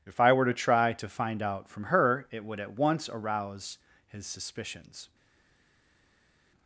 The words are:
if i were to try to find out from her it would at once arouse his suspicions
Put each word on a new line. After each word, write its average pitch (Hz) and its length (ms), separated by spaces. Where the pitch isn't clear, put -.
if - 140
i 123 140
were 131 120
to 123 80
try 117 400
to 110 140
find 113 340
out 98 280
from 104 160
her 131 460
it 110 120
would 107 160
at 101 180
once 151 320
arouse 104 680
his 101 180
suspicions - 840